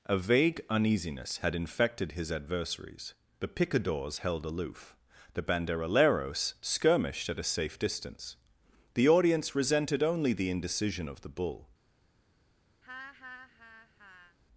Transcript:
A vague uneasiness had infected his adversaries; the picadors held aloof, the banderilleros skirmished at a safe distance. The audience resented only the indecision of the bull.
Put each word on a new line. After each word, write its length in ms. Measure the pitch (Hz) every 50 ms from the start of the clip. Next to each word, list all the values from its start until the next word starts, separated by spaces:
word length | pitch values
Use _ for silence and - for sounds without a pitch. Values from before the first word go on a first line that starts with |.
| _
A 100 | - 101
vague 440 | 95 90 101 120 131 156 170 160 - -
uneasiness 680 | - 110 110 107 110 110 95 82 85 71 65 62 - -
had 160 | - - 87 80
infected 600 | 85 85 80 - - 120 113 - - 95 76 69
his 180 | 87 82 78
adversaries; 800 | 82 76 73 73 87 87 82 - - - - - - - - - - _ _ _ _ _
the 80 | -
picadors 720 | - - - 180 - - 127 90 90 80 71 67 76 78 -
held 260 | - 92 85 80 76
aloof, 500 | 78 80 87 85 69 - - - - - _ _ _ - - - - _
the 80 | - 80
banderilleros 1120 | - 87 87 85 82 85 82 82 82 95 127 151 151 113 78 67 69 - - - - - _
skirmished 720 | - - - - - 156 175 156 92 69 64 - - -
at 100 | 82 -
a 40 | -
safe 340 | - - - 80 76 -
distance. 580 | - 110 101 - - - - - - - - - _ _ _ _ _ _ _ _ _ _ _ _
The 120 | 120 123
audience 480 | 147 165 180 175 170 165 156 143 - -
resented 460 | 139 135 - 151 147 147 - 151 131
only 320 | 151 160 175 170 151 131 110
the 160 | 92 95 92
indecision 580 | 90 90 85 87 - - 107 107 90 90 82
of 140 | 71 69 -
the 80 | - 78
bull. 400 | 69 - 90 82 65 52 - _ _ _ _ _ _ _ _ _ _ _ _ _ _ _ _ _ _ _ _ _ _ _ _ 254 254 262 269 277 277 254 262 254 254 254 254 254 _ _ 233 226 226 220 226 226 _ _ 208 196 185 180 175 175 175 _ _ _ -